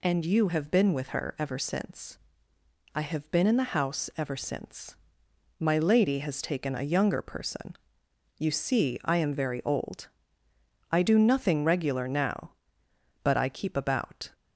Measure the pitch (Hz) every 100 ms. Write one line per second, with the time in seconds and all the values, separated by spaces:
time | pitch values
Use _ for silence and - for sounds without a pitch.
0 | 180 175 165 214 202 165 151 180 202 143
1 | 127 135 - - 147 131 - 131 - -
2 | - - _ _ _ _ _ _ _ 151
3 | 151 151 - 170 196 240 254 160 139 -
4 | - - 151 135 - - - - - -
5 | _ _ _ _ _ _ 160 156 165 240
6 | 160 139 147 - - 135 139 131 143 175
7 | 208 147 - - - - - - _ _
8 | _ _ _ _ - - - 247 139 120
9 | - 170 151 143 135 123 - 143 - -
10 | - _ _ _ _ _ _ _ _ 175
11 | 180 220 214 240 - 151 151 180 156 127
12 | 127 143 135 - - _ _ _ _ _
13 | _ _ 143 127 131 - 190 139 135 135
14 | - - - _ _